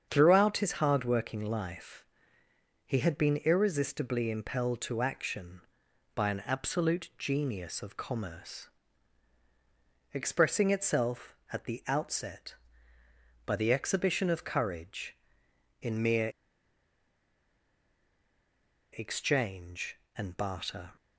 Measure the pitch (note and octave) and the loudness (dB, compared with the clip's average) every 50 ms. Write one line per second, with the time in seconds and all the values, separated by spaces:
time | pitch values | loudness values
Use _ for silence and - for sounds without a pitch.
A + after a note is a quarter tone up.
0 | _ _ - C#3+ D3+ E3 F#3 G3 G#3 G#3+ G#3 - G3+ F3+ - - D#3+ C#3+ C#3+ C3+ | _ _ 6 8 8 10 10 8 6 4 2 0 -2 -2 0 0 2 2 2 2
1 | A#2+ B2 A#2+ A#2 A2 - - G#2+ G#2+ G#2 A2+ A2 F#2+ F2 F2 - - - - - | 2 2 0 0 0 -2 -6 -4 -2 -2 -2 -2 -2 -4 -8 -10 -14 -18 -20 -20
2 | _ _ _ _ _ _ _ _ _ _ _ _ _ _ _ _ _ _ - B2+ | _ _ _ _ _ _ _ _ _ _ _ _ _ _ _ _ _ _ 0 2
3 | A2+ E3 D3+ - D#3 D3 D3 D3 - D#3 E3+ F#3+ G#3+ G#3 D#3 C#3+ C#3 - - - | 2 2 2 4 2 4 4 2 4 2 4 4 4 2 2 0 -2 -2 -2 -6
4 | C3+ A#2+ B2+ B2 A#2 A2+ A2 A2 G#2 - - B2+ B2 B2 B2 A#2 - - A#2+ A2+ | -4 -2 0 0 0 0 -2 -4 -6 -4 -4 -2 0 0 -2 -2 -4 -4 -2 0
5 | B2 C3+ C3 - - - - G#2 F2+ F2 F#2 F2+ - _ _ _ _ _ _ _ | 0 -2 -2 -4 -8 -6 -6 -8 -10 -12 -16 -18 -20 _ _ _ _ _ _ _
6 | _ _ _ - G#2 G#2 G2+ G2 - B2+ C3 C3+ - - - F3+ E3 D#3+ E3+ F3 | _ _ _ 0 0 0 0 -2 -2 -4 -4 -2 -2 -4 -2 2 2 2 2 0
7 | - - _ - - - C3+ D3 D3 C3+ G#2+ F#2+ F2 E2+ - - - G#2 - - | -4 -12 _ -10 -4 -2 0 0 0 -2 -2 -4 -6 -8 -8 -8 -8 -8 -10 -10
8 | - - C3 A2+ G#2 F2 E2 F2 - - - - - - _ _ _ _ _ _ | -6 -4 -4 -4 -4 -6 -8 -10 -14 -14 -14 -14 -16 -18 _ _ _ _ _ _
9 | _ _ _ _ _ _ _ _ _ _ _ _ _ _ _ _ _ _ _ _ | _ _ _ _ _ _ _ _ _ _ _ _ _ _ _ _ _ _ _ _
10 | _ _ - C#3 B2+ - - - E3 D3 - - G#3 G3 G3 F#3+ - - - C3+ | _ _ -8 -6 -4 -4 2 4 2 4 4 2 2 2 2 0 0 0 2 2
11 | A#2+ A#2+ B2+ - - - - _ _ - - A2 - - A2+ - _ - C3+ D3+ | 2 0 -2 -6 -10 -20 -20 _ _ -10 -10 -8 -6 -6 -6 -6 _ -2 -2 -2
12 | D3+ - - - - G2 E2+ - _ - - _ _ - - - - - - - | -2 -2 -6 -6 -6 -8 -12 -12 _ -20 -20 _ _ -20 -20 -20 -20 -20 -20 -20
13 | - - _ _ _ _ _ _ _ - G#2+ G2 A2 A2+ B2 C#3 - - - F3+ | -20 -20 _ _ _ _ _ _ _ -2 0 2 4 4 4 4 4 -2 0 2
14 | G3 F#3 - - G3 F3 E3+ - - - - D3 A#2+ G2+ F2 E2 E2 - - - | 2 0 0 2 2 0 0 -2 -4 -2 0 0 0 0 -2 -6 -8 -12 -10 -12
15 | - - - _ _ _ _ _ _ _ _ _ _ _ _ _ - A#2+ A2 A2 | -12 -12 -14 _ _ _ _ _ _ _ _ _ _ _ _ _ -4 -2 0 2
16 | A2+ A2+ A#2 A2+ A2 A2+ - _ _ _ _ _ _ _ _ _ _ _ _ _ | 2 4 4 2 2 -2 -4 _ _ _ _ _ _ _ _ _ _ _ _ _
17 | _ _ _ _ _ _ _ _ _ _ _ _ _ _ _ _ _ _ _ _ | _ _ _ _ _ _ _ _ _ _ _ _ _ _ _ _ _ _ _ _
18 | _ _ _ _ _ _ _ _ _ _ _ _ _ _ _ _ _ _ - - | _ _ _ _ _ _ _ _ _ _ _ _ _ _ _ _ _ _ -12 -12
19 | A2 - - - - - D3 C3+ A#2+ G2 F#2+ F#2 F2 F2 F2+ - - - - _ | -8 -6 -8 -6 0 2 2 2 2 -2 -6 -12 -14 -14 -10 -10 -10 -10 -10 _
20 | _ _ _ - G#2 F#2 F2 - G#2 G2 F#2 F2 - - - F#2+ F2+ E2+ - _ | _ _ _ -6 -6 -6 -4 -4 -4 -4 -4 -6 -8 -8 -8 -10 -12 -14 -18 _
21 | _ _ _ | _ _ _